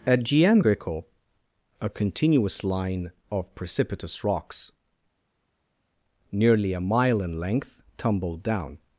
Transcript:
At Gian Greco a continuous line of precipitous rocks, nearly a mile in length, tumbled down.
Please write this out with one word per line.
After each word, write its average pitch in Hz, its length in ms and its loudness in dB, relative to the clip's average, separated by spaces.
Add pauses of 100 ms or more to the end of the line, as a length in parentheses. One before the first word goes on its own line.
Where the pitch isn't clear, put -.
At 127 200 2
Gian 175 380 4
Greco 98 500 0 (720)
a 107 80 -4
continuous 110 720 0
line 92 500 -4 (180)
of 95 240 -6
precipitous - 680 -4
rocks, - 480 -4 (1600)
nearly 104 400 2
a 90 80 -2
mile 113 420 2
in 85 160 -4
length, 101 440 -4 (160)
tumbled 90 440 -2
down. 85 380 -6 (200)